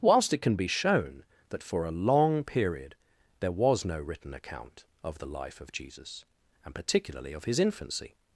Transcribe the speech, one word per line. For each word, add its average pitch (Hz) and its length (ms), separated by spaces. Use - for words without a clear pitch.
whilst 214 320
it - 80
can 113 140
be 90 120
shown 82 560
that - 140
for 85 220
a 82 60
long 143 520
period 85 520
there 92 120
was 110 340
no 82 140
written 73 340
account 62 500
of 80 160
the 69 80
life 67 340
of 73 100
Jesus, - 540
and - 100
particularly 69 580
of 76 120
his 117 140
infancy. - 560